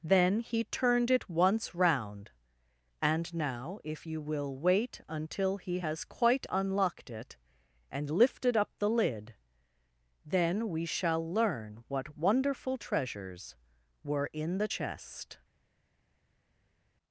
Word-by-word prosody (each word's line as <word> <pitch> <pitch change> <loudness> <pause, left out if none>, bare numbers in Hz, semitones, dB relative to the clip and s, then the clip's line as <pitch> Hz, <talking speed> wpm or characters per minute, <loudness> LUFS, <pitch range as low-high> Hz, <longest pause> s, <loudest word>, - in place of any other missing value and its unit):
Then 185 +4 +5
he 230 0 -1
turned 245 0 +2
it 255 -5 +3
once 185 +4 +2
round, 120 - +1 0.7
and 165 +3 +1
now, 150 - -4
if 155 +1 -7
you 160 -1 -4
will 145 -2 -3
wait 185 - +1
until 160 +5 -2
he 180 -1 -3
has 155 -3 -3
quite 245 +2 +2
unlocked 195 -5 0
it, 110 -2 -10 0.5
and 145 +2 -4
lifted 240 - +4
up 210 -1 +3
the 205 0 +1
lid, 120 - 0 0.9
then 185 +6 +1
we 165 0 -2
shall 165 0 0
learn 115 - -1
what 140 +2 -5
wonderful 260 - +1
treasures 95 - -4 0.5
were 145 0 -1
in 160 +4 -2
the 210 +1 +1
chest! - - -6
170 Hz, 120 wpm, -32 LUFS, 145-205 Hz, 0.9 s, Then